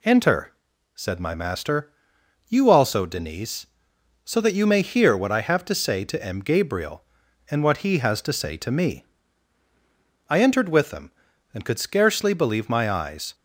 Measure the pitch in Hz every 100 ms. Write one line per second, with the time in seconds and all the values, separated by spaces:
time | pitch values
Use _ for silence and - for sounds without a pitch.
0 | 220 247 - 78 - _ _ _ _ -
1 | - 87 85 82 87 90 - 147 143 _
2 | _ _ _ _ _ 240 262 160 131 107
3 | 90 90 80 82 113 - - _ _ _
4 | _ _ - 226 220 196 214 202 190 247
5 | 202 98 98 107 110 175 - 196 - 98
6 | 104 - 98 95 95 170 170 92 76 71
7 | _ _ _ _ _ 147 151 143 202 180
8 | 113 107 - - 76 78 - 143 165 71
9 | _ _ _ _ _ _ _ _ _ _
10 | _ _ _ 156 262 254 196 156 - 73
11 | 73 _ _ _ _ - - 113 - 196
12 | 214 - 208 185 135 107 110 117 110 95
13 | 76 76 - -